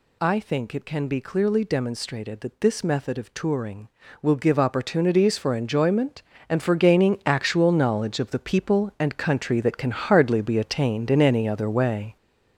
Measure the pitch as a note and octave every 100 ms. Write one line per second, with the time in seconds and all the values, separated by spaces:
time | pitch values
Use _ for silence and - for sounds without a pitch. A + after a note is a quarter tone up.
0 | _ _ E3 G#3+ - C#3+ A2+ C#3+ - D#3
1 | C#3 C3+ - F#3+ G#3 G#3+ G#3+ C#3 B2 A#2
2 | - A#2 G#2+ G#2+ B2 _ A3 - F3 C#3+
3 | - B2+ A2+ - E3 C#3 A2 G2 A2 _
4 | - - D3 C#3+ D#3+ C#3+ C3 C3 - E3
5 | F3 F3+ G3+ - C#3+ A#2 A#2 D3 D#3+ G#3
6 | C4+ - _ - - E3 - E3+ F3+ F3
7 | F#3+ G3+ - C#3+ - E3+ E3+ E3+ B2+ G#2+
8 | A2 - B2+ C3+ - F#3 - G3+ G#3 _
9 | D3+ - - C#3 - A#2+ A#2 - B2+ A2
10 | - F#3+ B2 A2+ G#2+ A2+ G#2+ - C3 G#2+
11 | A#2 C#3+ C#3+ A#2 A2 G#2 G#2+ A2 B2+ G#2+
12 | G#2+ _ _ _ _